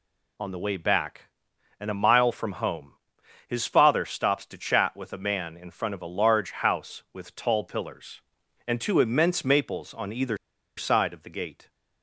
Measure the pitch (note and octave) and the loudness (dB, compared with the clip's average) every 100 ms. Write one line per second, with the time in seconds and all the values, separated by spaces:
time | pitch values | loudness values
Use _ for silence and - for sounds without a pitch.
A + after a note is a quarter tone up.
0 | _ _ _ _ G2+ F#2 G#2 F#2 G2+ F#2+ | _ _ _ _ -8 -4 -4 -2 2 2
1 | D2+ - _ _ _ _ _ _ G#2+ G2+ | 0 -12 _ _ _ _ _ _ -6 2
2 | G#2+ A#2+ B2 - G#2+ F#2 A2 E2 C#2+ _ | 6 6 6 0 -6 -2 -4 -4 -10 _
3 | _ _ _ - _ A#2+ - E3 D3 G#2+ | _ _ _ -20 _ -6 0 6 6 4
4 | F2 - G#2+ G2 - - - A#2+ F#2+ G2 | -2 -2 0 0 -4 -12 0 2 2 -4
5 | F#2 F#2+ G2+ G2+ E2 E2 F2+ - A2 F#2+ | -10 -6 -2 -2 -4 -10 -16 -6 -6 -4
6 | E2+ F2+ A2+ A2 G2 - A2 F2 - - | -6 2 4 4 0 -2 0 0 -6 -18
7 | _ F#2+ F2+ - - A2 G2+ A2+ D#2+ C#2 | _ -14 -14 -6 -2 -2 -2 -6 -8 -12
8 | - - _ _ _ _ - A#2+ - F3+ | -20 -20 _ _ _ _ -6 -4 2 2
9 | A#2 B2+ F3 F3 C3 C#3+ - F2+ D2 - | 4 4 2 0 0 0 0 -8 -8 -8
10 | G2+ A#2+ C3 G#2+ _ _ _ - - A#2 | -8 -4 -4 -4 _ _ _ -14 0 2
11 | F#2 E2 E2+ F#2 F2 - - _ _ _ | 2 -4 -12 -8 -8 -10 -20 _ _ _